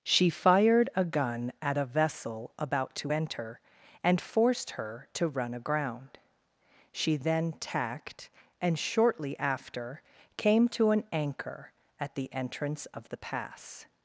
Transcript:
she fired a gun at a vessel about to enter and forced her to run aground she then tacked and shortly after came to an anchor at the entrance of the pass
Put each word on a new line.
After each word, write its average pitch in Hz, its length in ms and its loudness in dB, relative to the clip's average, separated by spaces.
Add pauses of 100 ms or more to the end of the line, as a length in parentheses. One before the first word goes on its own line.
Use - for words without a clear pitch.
she - 260 4
fired 214 640 6
a 190 100 2
gun 123 460 -2 (100)
at 143 160 -2
a 143 80 0
vessel 123 720 -2
about 135 380 -2
to 151 180 -4
enter 151 500 -4 (440)
and 180 160 4
forced - 520 2
her 113 420 -8
to 170 140 0
run 123 260 -2
aground 131 640 -4 (760)
she - 240 0
then 160 440 0
tacked - 720 -6 (300)
and 170 180 0
shortly 156 600 0
after 131 640 -4 (340)
came 220 340 4
to 214 200 4
an 214 220 2
anchor 147 600 -6 (260)
at 143 160 -6
the 135 180 -4
entrance 139 540 -4
of - 220 -14
the - 80 -8
pass - 720 -10 (180)